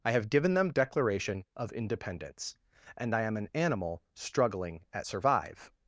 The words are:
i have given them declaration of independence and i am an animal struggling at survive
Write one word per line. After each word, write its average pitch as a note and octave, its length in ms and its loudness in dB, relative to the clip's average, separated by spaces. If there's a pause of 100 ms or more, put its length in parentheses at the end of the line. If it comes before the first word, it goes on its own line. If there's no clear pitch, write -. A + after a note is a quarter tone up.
i A#2 80 2
have A2+ 180 2
given C#3+ 260 4
them F#3 160 4
declaration G#2+ 720 0 (120)
of A#2+ 160 -6
independence G2+ 840 -6 (400)
and A#2+ 160 -2
i A2+ 80 2
am A2 160 0
an G#2 160 -6
animal G#2 480 0 (140)
struggling F#2 680 0 (100)
at - 140 -6
survive G#2 680 0 (140)